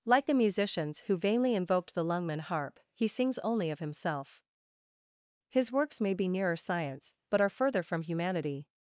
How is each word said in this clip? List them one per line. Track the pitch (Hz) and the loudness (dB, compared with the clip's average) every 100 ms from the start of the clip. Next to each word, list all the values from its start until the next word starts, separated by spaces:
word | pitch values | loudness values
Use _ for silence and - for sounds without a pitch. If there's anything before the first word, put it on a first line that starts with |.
Like | 220 254 285 | 4 4 6
the | |
musicians | 277 220 196 202 - 151 151 | 4 4 2 0 0 -4 -6
who | - 185 | -2 2
vainly | 196 233 254 | 4 4 2
invoked | 214 175 185 - | 2 2 0 0
the | - | -2
Lungmen | 165 175 170 151 | 0 0 -2 -4
harp, | 151 165 139 _ _ | -4 -4 -4 _ _
he | _ | _
sings | 220 - 254 247 | -2 0 -2 0
only | 220 233 165 | -2 0 -2
of | 151 | -2
himself. | 156 151 175 147 139 - _ _ _ _ _ _ _ _ _ _ _ | -6 -4 -4 -4 -8 -18 _ _ _ _ _ _ _ _ _ _ _
His | 254 240 | 0 0
works | 262 294 - | -2 -2 -2
may | 202 | -2
be | 190 185 | 0 -2
nearer | 185 190 | 0 -2
science, | 165 - 175 147 139 - _ _ | -2 -4 -4 -4 -8 -16 _ _
but | 208 | 2
are | 202 | 2
further | - 262 214 | 2 0 0
from | 165 165 | -2 -6
humanity. | 160 165 175 180 147 139 143 _ | -2 -2 -2 -2 -4 -6 -12 _